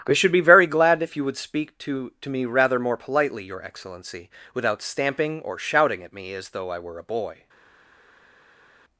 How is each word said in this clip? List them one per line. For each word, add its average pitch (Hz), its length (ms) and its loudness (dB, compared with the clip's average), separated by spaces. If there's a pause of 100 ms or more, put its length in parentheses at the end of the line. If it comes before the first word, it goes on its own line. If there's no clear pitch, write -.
"I 139 60 2
should 180 180 2
be 180 100 4
very 175 240 10
glad 160 380 4
if 160 120 -8
you 147 100 -4
would 135 120 -4
speak - 400 -6
to 135 340 -8 (100)
to - 80 -10
me 131 160 -2
rather 127 340 2
more 123 180 0
politely, 135 460 -2
your 92 180 -12
Excellency, 90 680 -16 (240)
without 110 260 -2
stamping 151 600 -4
or 90 180 -8
shouting 135 420 0
at 87 100 -18
me 95 220 -12
as 95 160 -10
though 92 220 -8
I 87 80 -6
were 85 180 -12
a 85 60 -14
boy." 101 400 -6 (1600)